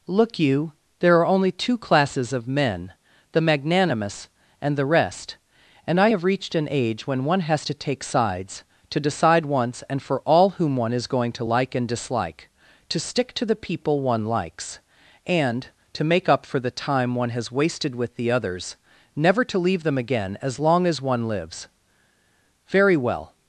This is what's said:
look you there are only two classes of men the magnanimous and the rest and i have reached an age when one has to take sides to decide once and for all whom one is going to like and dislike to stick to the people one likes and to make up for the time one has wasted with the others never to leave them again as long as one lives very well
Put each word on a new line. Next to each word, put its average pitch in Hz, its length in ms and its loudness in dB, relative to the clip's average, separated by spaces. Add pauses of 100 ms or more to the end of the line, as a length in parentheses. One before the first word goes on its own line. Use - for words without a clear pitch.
look 214 320 2
you 147 340 2 (260)
there 175 200 6
are 170 60 4
only 185 260 4
two - 260 -2
classes 139 560 2
of 120 140 -6
men 113 460 -2 (400)
the 160 80 4
magnanimous 151 880 0 (300)
and 147 180 -2
the 139 80 0
rest 135 520 0 (480)
and 175 160 2
i 214 80 6
have 196 160 0
reached 190 320 -2
an 151 160 0
age 113 340 -2
when 131 200 -2
one 180 160 0
has 151 240 -2
to 143 120 -6
take - 280 -6
sides 98 600 -2 (280)
to 151 100 -2
decide 160 460 2
once 123 420 -2
and 139 140 -4
for 135 180 -2
all 175 300 4
whom 151 260 -2
one 117 160 0
is 123 140 -2
going 120 260 -2
to 120 120 -8
like 120 320 0
and 123 120 -2
dislike 110 640 -6 (400)
to 170 100 -4
stick - 360 -4
to - 100 -4
the 214 100 0
people 151 460 -2
one 117 240 0
likes 107 540 -6 (460)
and 131 440 0 (240)
to - 100 -6
make 170 240 2
up 143 180 4
for - 140 -2
the 123 120 -2
time 127 440 -2
one 123 140 -2
has 117 200 -6
wasted 143 460 -2
with 120 220 -4
the 117 120 -2
others 101 460 -4 (400)
never 190 300 2
to - 120 -4
leave 180 260 0
them 147 140 0
again 110 440 -2
as 131 180 -6
long 165 260 2
as 151 160 0
one 120 280 -2
lives 87 400 -8 (1000)
very 196 300 4
well 101 360 -2 (160)